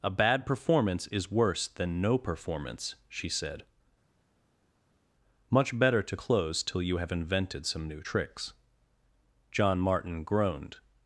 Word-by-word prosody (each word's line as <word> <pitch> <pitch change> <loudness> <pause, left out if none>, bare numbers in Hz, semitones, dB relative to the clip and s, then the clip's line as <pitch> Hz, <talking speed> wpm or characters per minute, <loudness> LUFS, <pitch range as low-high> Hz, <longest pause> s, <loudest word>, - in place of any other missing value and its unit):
"A 100 - +1
bad 120 +7 +4
performance 135 - +2
is 100 -2 -3
worse 105 -4 +2
than 90 0 -3
no 115 +6 +4
performance," 85 - -6
she - - -6
said, - - -3 1.8
"much 130 0 +4
better 120 -4 +5
to - - -6
close 80 0 +1
till 90 +2 -2
you 90 0 0
have 85 0 -4
invented 90 +2 -2
some 80 0 -2
new 75 0 -11
tricks." - - -4 1.0
John 95 -3 +3
Martin 90 -3 0
groaned. 105 0 -1
95 Hz, 130 wpm, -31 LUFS, 85-110 Hz, 1.8 s, better